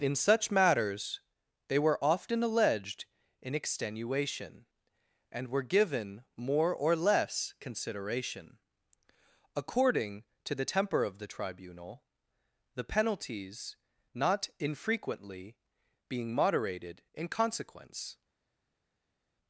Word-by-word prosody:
In 140 0 +2
such 215 - +5
matters 160 - +4 0.5
they 135 - +2
were 150 0 +3
often 180 +10 +2
alleged 215 - +2 0.3
in 130 - -7
extenuation 135 -1 -3 0.7
and 125 +1 -6
were 135 +2 +1
given 130 - +1
more 145 +8 +2
or 160 +2 +3
less 195 +6 +2
consideration, 115 -1 -5 1.0
according 145 - +1 0.2
to - - -2
the 135 - -2
temper 195 +7 +2
of 100 -1 -4
the 105 - -8
tribunal, 90 -2 -9 0.7
the 125 -2 -5
penalties, 125 - -2 0.4
not 185 +11 +2
infrequently, 140 - -4 0.5
being 120 -2 -4
moderated 90 -5 0
in 165 - -5
consequence. 225 +4 -3
135 Hz, 95 wpm, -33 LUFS, -, 1.0 s, such